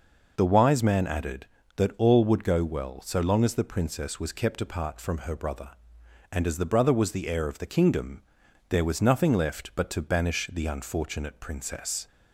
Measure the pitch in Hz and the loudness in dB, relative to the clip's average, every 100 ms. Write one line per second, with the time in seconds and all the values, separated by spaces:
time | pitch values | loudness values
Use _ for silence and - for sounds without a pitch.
0 | _ _ _ - 92 104 127 143 110 98 | _ _ _ 0 4 6 6 4 4 2
1 | 90 78 71 - - _ _ - 95 - | 0 -4 -6 -10 -16 _ _ 0 0 2
2 | 117 120 107 110 - 85 82 76 65 65 | 6 6 4 2 2 0 0 -4 -8 -12
3 | - 92 87 104 117 - - - 82 - | -4 -2 2 2 2 0 -4 -4 -4 -4
4 | 71 - 80 - 113 - 92 90 76 - | -8 -6 -8 -4 -4 -4 -8 -6 -6 -6
5 | - 82 - 76 78 69 - - - - | -6 -6 -6 -6 -6 -8 -14 -20 -20 -20
6 | - - _ 90 87 82 82 113 127 117 | -20 -20 _ -2 -2 -2 0 2 4 2
7 | 107 95 76 85 76 - - - 175 87 | 0 -2 -4 -2 -4 -6 -4 2 4 2
8 | 65 69 _ _ _ _ _ 90 82 78 | -4 -12 _ _ _ _ _ 0 0 2
9 | 107 135 175 107 78 - - - 87 - | 2 4 2 2 0 -4 -10 -6 -4 -6
10 | 78 87 85 82 - 87 78 71 - 85 | -2 0 0 -2 -6 -6 -6 -6 -6 -6
11 | 76 - 73 _ - 73 - - - - | -6 -8 -10 _ -12 -10 -10 -10 -8 -10
12 | - _ _ | -12 _ _